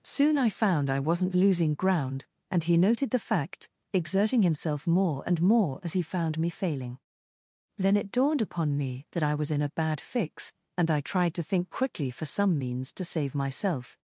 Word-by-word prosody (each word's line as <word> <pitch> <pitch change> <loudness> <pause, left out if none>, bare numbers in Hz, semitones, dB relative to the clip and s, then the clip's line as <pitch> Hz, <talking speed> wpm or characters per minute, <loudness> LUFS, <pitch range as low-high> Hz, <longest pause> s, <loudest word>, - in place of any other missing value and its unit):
Soon 295 +1 +3
I 255 -4 +3
found 180 -10 +1
I 135 0 +1
wasn't 175 +6 0
losing 180 -5 +4
ground, 145 -7 0 0.2
and 175 -3 +1
he 170 +1 +3
noted 225 +10 +3
the 250 - +2
fact, 185 -11 -3 0.2
exerting 195 +7 +2
himself 155 -4 0
more 170 -5 +2
and 175 -2 +1
more 190 - +3
as 170 - -4
he 185 - +2
found 165 -2 -2
me 165 +1 +1
failing. 145 - -4 0.8
Then 195 +1 +3
it 200 -1 -1
dawned 275 +2 +2
upon 165 -8 -1
me 135 -1 -4
that 170 - -2
I 150 0 +2
was 150 0 -2
in 145 -1 +1
a 145 - 0
bad 155 -1 -2
fix, 220 -11 -4 0.2
and 170 -2 +2
I 150 -2 +2
tried 175 +2 0
to 170 - -1
think 180 +2 -1
quickly 230 - -2
for 125 +6 -7
some 190 +2 +2
means 130 -1 -4
to 185 - -3
save 150 -5 -3
myself. 135 - -2
170 Hz, 195 wpm, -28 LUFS, 145-195 Hz, 0.8 s, losing